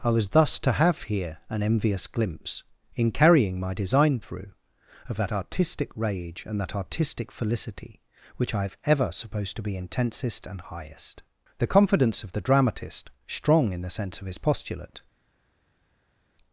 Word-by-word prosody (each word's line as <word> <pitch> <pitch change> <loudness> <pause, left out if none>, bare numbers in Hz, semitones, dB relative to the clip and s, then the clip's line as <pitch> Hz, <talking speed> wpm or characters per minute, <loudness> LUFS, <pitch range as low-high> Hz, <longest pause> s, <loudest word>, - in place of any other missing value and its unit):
I 120 - +2
was 115 -4 +1
thus 155 -1 +5
to - - +2
have 170 +1 +2
here 95 -7 -4
an 110 -1 -4
envious 105 -3 +1
glimpse, 100 -9 -4 0.3
in 115 -1 +1
carrying 140 - +5
my 95 0 -4
design 135 +8 +3
through, 100 -3 -12 0.6
of 120 - -5
that 110 -1 -2
artistic 140 - 0
rage 95 -6 -5
and 105 -1 -4
that 95 - -5
artistic 115 - -1
felicity 115 0 -3 0.4
which 125 -3 -2
I 100 - 0
have 95 -1 -6
ever 145 -3 +3
supposed 105 -3 -2
to - - -5
be 105 -2 -5
intensest 115 +6 -1
and 95 0 -10
highest, 80 -2 -10 0.3
the - - 0
confidence 190 - +4
of 100 - -12
the 105 - -3
dramatist 130 -1 +1 0.2
strong 150 - +3
in 90 - -7
the 90 - -7
sense 100 0 -3
of 95 - -10
his 90 - -5
postulate. - - -3
105 Hz, 160 wpm, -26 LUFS, 95-125 Hz, 0.6 s, thus